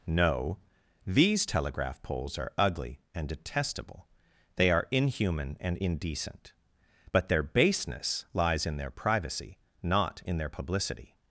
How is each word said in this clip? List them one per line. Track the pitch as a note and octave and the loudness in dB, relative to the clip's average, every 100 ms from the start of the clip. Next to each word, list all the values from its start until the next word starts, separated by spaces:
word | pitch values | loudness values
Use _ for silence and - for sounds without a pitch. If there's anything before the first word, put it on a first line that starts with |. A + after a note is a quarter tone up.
No; | - E2+ E2+ C2 C#2 F#2+ _ _ _ _ | 0 4 4 4 -2 -6 _ _ _ _
these | - G2 F#3+ G#3+ | 0 4 6 4
telegraph | - E2+ C#2+ C#2+ C2 - | 0 0 0 -2 -4 -6
poles | - C2 C2+ - | -6 -6 -6 -6
are | B1+ - | -6 0
ugly | G2 D#2+ B1 C#2+ _ | 0 0 -8 -10 _
and | - D2 | -8 -6
detestable, | D2+ - - C#3+ - - - - _ _ _ _ - | -6 -4 -4 -4 -6 -10 -18 -20 _ _ _ _ 2
they | F#2 | 4
are | E2+ - | 4 2
inhuman | C3 C#3 - G2+ D#2+ C#2 D2 | 0 0 0 0 0 -4 -4
and | F2+ F2 | -4 0
indecent. | F#2+ D#2+ E2+ D2+ - - - _ _ _ _ _ - | 0 0 -4 -6 -8 -12 -20 _ _ _ _ _ 2
But | F#2+ - | 2 4
their | E2 | 2
baseness | C#2+ A#2+ F3 F#3+ - B1 - - - | 4 4 4 2 -6 -8 -6 -8 -4
lies | F#2+ E2+ D#2+ | 0 2 2
in | E2 D2 | -2 -4
their | C2+ | -6
privacy, | - G#2+ A2 D2+ - - - _ _ | -4 0 0 -2 -10 -12 -18 _ _
not | E2+ G2 F#2+ - | 0 2 2 -4
in | - E2+ | -4 -2
their | D2+ | -2
publicity. | - C#2 F#2+ - A#1 - _ _ | -6 -4 -2 -2 -8 -12 _ _